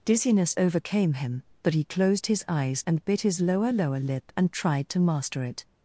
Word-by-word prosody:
Dizziness 220 -6 +3
overcame 180 0 +1
him, 130 -1 -6 0.2
but 170 - +2
he 155 - +2
closed 190 +5 +1
his 215 -3 0
eyes 135 -6 -1
and 165 -3 0
bit 200 +1 0
his 195 -5 +1
lower 190 +7 +1
lower 160 - 0
lip 135 -1 -5
and 180 -1 +2
tried 145 -6 -1
to 185 - -1
master 150 -6 0
it. 125 -1 -8
175 Hz, 195 wpm, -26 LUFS, 140-195 Hz, 0.2 s, Dizziness